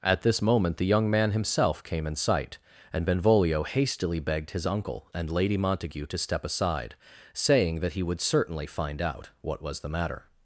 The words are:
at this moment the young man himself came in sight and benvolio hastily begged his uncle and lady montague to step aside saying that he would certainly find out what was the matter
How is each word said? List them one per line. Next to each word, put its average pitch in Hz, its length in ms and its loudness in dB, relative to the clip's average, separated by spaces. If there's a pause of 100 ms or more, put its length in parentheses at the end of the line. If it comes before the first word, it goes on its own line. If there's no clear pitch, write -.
at 95 200 2
this 117 180 4
moment 104 360 4
the 92 80 0
young 107 240 4
man 107 220 2
himself 104 520 0
came 80 240 -4
in 76 80 -4
sight 76 420 -2 (340)
and 85 140 -2
benvolio 90 580 4
hastily 92 560 -2
begged 78 320 -4
his 85 140 -4
uncle 90 480 -4
and 82 160 -4
lady 95 280 2
montague 92 500 -2
to - 100 -6
step - 260 -4
aside 82 520 -4 (380)
saying 87 480 2
that 85 120 -2
he 95 100 -2
would 85 160 -2
certainly 82 460 -2
find 73 360 -6
out 78 280 -6 (120)
what 76 200 -6
was 73 200 -8
the - 80 -8
matter 80 360 -4 (200)